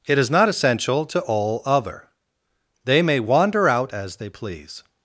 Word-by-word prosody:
It 145 -1 +1
is 140 -1 +1
not 210 +7 +4
essential 135 - -1
to 175 +3 -3
all 110 +1 -3
other. 135 -9 -3 0.8
They 140 +5 +4
may 150 -6 +1
wander 180 - +2
out 125 +1 -1
as 100 -2 -10
they 105 -2 -12
please. 95 -7 -14
130 Hz, 165 wpm, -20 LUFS, 105-150 Hz, 0.8 s, not